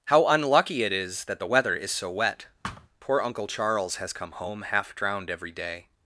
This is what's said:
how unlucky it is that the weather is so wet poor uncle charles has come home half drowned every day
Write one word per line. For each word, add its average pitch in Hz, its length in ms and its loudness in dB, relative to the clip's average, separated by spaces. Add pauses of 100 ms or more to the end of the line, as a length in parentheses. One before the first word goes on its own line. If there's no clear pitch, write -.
how 156 220 6
unlucky 147 560 4
it 101 80 0
is 92 340 -4
that 98 140 -6
the 92 80 -6
weather 113 300 4
is 95 160 -6
so - 180 -4
wet 101 380 -4 (540)
poor 135 180 0
uncle 110 280 -4
charles 107 480 0
has 95 180 -8
come 85 180 -10
home 104 320 -8
half 101 320 -2
drowned 98 340 -4
every 85 220 -6
day 87 360 -10 (180)